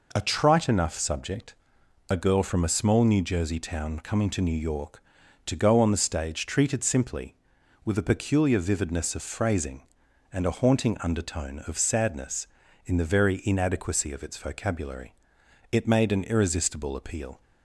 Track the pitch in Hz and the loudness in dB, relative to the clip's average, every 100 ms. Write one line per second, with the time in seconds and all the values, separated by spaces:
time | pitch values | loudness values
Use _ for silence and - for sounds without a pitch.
0 | _ 104 - - 151 160 - 104 82 - | _ -6 -4 2 4 4 4 2 2 -2
1 | - 71 - 101 - _ _ _ _ _ | -4 -4 -4 -10 -10 _ _ _ _ _
2 | - 92 95 95 92 90 85 - 104 110 | -4 0 4 4 2 0 0 0 4 4
3 | 117 104 82 90 80 82 - 80 78 78 | 6 4 2 -2 -2 -4 -6 -6 -6 -8
4 | - 107 101 - 90 80 80 73 73 - | -4 -2 0 0 0 0 -2 -4 -8 -16
5 | _ _ _ _ - 80 104 117 110 104 | _ _ _ _ -10 2 4 6 4 2
6 | - 82 80 80 - - 139 123 - 131 | 0 -2 -4 -6 -4 0 0 0 0 0
7 | 127 71 65 _ _ _ _ _ - 104 | -2 -6 -10 _ _ _ _ _ -2 -2
8 | - 110 - 147 151 113 87 95 87 85 | 0 -2 0 2 4 2 2 -2 0 -2
9 | - - - - 113 101 71 65 _ _ | -4 -8 -10 -2 0 0 -2 -10 _ _
10 | _ _ _ 92 90 - 127 131 120 98 | _ _ _ -2 -2 2 4 4 2 0
11 | 85 82 - 85 71 71 - 78 - 113 | -2 -2 -4 -8 -10 -10 -10 -4 0 2
12 | 113 73 64 - - _ _ _ - 87 | 0 -2 -8 -10 -10 _ _ _ -2 0
13 | 80 101 101 92 - 95 90 90 - - | 4 4 4 2 0 0 0 -2 -4 -4
14 | 78 69 76 - 76 - 104 82 71 64 | -4 -8 -12 -10 -10 -4 -4 -4 -8 -10
15 | 62 _ _ _ _ _ _ 117 113 113 | -14 _ _ _ _ _ _ -2 2 2
16 | 110 98 - 113 95 82 - 76 73 67 | 4 0 0 2 2 0 -2 -4 -8 -8
17 | - 80 65 67 _ _ | -8 -10 -10 -16 _ _